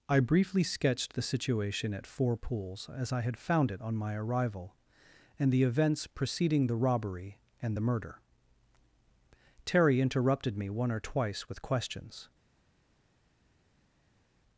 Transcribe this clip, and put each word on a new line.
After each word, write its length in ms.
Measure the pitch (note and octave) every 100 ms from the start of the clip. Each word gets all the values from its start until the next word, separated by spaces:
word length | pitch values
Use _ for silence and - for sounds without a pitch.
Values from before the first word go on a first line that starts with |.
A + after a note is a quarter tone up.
| -
I 100 | C#3
briefly 440 | B2 E3 F#3+ F#3+
sketched 500 | E3+ - C#3+ B2 -
the 80 | -
situation 720 | - B2 - A2+ G2+ - A2+
at 120 | F#2+
Four 300 | - - B2+
Pools 540 | A#2 - A#2 F#2+ F#2+ -
as 180 | C3 B2
I 80 | B2+
had 160 | A#2 A2+
found 340 | - E3 C3
it 100 | F#2+
on 160 | A2+
my 200 | A2 G#2+
arrival, 600 | G#2+ A2 B2 B2 G2+ F2+ _ _ _ - - _ -
and 140 | C#3
the 100 | B2+
events 440 | C3 A#2+ D#3 D3+ -
preceding 600 | - C3+ - E3+ D3+ B2
the 80 |
robbery 600 | A#2 C3 A#2+ G#2 F2+ G2 - _ _
and 160 | A#2
the 60 | G#2
murder. 380 | A2+ A#2+ F2 - _ _ _ _ _ _ _ _ _ _ _ _ _ -
Terry 340 | - F3+ D#3+ B2+
interrupted 580 | C3 C3+ B2+ C#3 B2+ G2+
me 120 | G2
one 220 | G#2+ B2
or 80 | A2
twice 500 | - C#3+ A2 G2 -
with 120 | -
questions. 680 | - B2+ - - - - - _ _ _ _ _ _ _ _ _ _ _ _ _ _ _ _ _ _ _ _ _ _